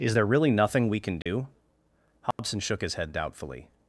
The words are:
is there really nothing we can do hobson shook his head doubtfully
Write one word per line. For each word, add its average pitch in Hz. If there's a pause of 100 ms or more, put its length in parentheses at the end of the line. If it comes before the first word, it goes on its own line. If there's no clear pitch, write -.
is 117
there 110
really 143
nothing 110
we 107
can 90
do 101 (760)
hobson 113
shook 101
his 87
head 82
doubtfully 73 (200)